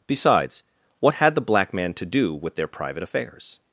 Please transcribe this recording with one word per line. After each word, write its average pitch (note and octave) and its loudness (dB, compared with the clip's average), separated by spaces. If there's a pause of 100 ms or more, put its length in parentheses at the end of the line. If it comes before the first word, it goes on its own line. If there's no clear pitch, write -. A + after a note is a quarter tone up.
Besides, A#2 2 (360)
what D3 4
had D#3 4
the D3 0
black G#2 2
man F2+ -2
to - -8
do F2+ 0
with D#2 -6
their D#2 -2
private D2 -8
affairs? - -8 (120)